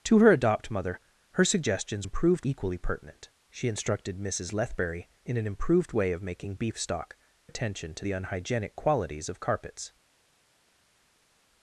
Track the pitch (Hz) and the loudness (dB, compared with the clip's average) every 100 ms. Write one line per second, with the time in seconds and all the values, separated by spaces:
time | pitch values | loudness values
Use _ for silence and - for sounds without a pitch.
0 | - 220 226 151 120 107 - 104 90 90 | 6 8 10 8 4 2 -2 -4 -4 -6
1 | _ _ _ - 185 190 143 95 - 104 | _ _ _ 0 2 2 0 -2 -4 -6
2 | 95 - 170 180 127 135 95 90 - 95 | -4 2 2 2 0 -2 -4 -2 -4 -4
3 | 73 - - _ _ - 123 107 - 104 | -8 -20 -20 _ _ -4 -4 -2 -2 -2
4 | - 92 101 - 90 104 117 - 87 85 | -4 -6 -6 -6 -4 -2 -2 -2 -4 -4
5 | - _ - 120 107 95 - 175 165 117 | -12 _ -6 -4 -4 -2 2 2 4 0
6 | 95 87 95 87 101 95 117 - - 85 | 2 0 -4 -8 -8 -4 -4 -4 -6 -6
7 | - - _ _ - - 113 98 80 78 | -6 -16 _ _ -16 -6 -4 -4 -10 -6
8 | 98 95 95 95 87 120 101 - - 143 | -4 -4 -4 -6 -2 -2 -2 -2 2 2
9 | 82 76 - 90 - 107 - - - _ | 0 -6 -8 -6 -2 -2 -4 -12 -16 _
10 | _ _ _ _ _ _ _ _ _ _ | _ _ _ _ _ _ _ _ _ _
11 | _ _ _ _ _ _ | _ _ _ _ _ _